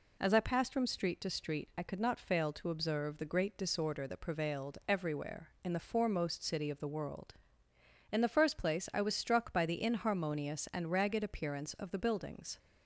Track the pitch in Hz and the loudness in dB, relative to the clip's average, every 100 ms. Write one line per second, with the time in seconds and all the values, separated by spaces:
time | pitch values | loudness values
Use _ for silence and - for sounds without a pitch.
0 | _ _ 196 220 - 254 254 277 254 - | _ _ 6 6 6 2 2 0 -2 0
1 | 185 175 190 - - 156 - - 170 185 | -2 0 -4 -6 -2 -4 -4 -8 -6 -2
2 | 226 - - 170 156 147 175 160 160 151 | 0 -2 0 2 2 -2 -4 -2 0 0
3 | 151 151 151 180 196 - 185 - 156 147 | -2 -4 -2 0 0 -2 -4 0 0 -2
4 | 135 - - 156 151 143 139 - - 196 | -6 -6 -4 -2 0 -2 -6 -8 0 0
5 | 180 147 143 - 160 _ 180 170 - 233 | 2 -2 -4 -8 -12 _ -2 -2 0 2
6 | 233 185 170 - - 160 147 143 147 151 | 4 2 0 -2 -4 -2 -2 -2 -4 -2
7 | 147 143 - - - _ _ _ - - | -4 -6 -12 -20 -20 _ _ _ -20 -20
8 | - 220 233 - 311 - 170 160 - - | -2 2 4 6 4 4 0 0 -2 0
9 | 208 - - 233 - 180 165 170 226 226 | 0 -2 2 2 2 0 2 2 0 0
10 | - 180 156 151 143 151 - 180 165 185 | 0 0 0 0 -2 -4 -4 -4 0 2
11 | 202 214 208 - 151 143 151 - 185 190 | 2 0 -2 -4 -4 -4 -6 -8 -6 -2
12 | 233 214 - - - - _ _ | 0 0 -4 -10 -12 -14 _ _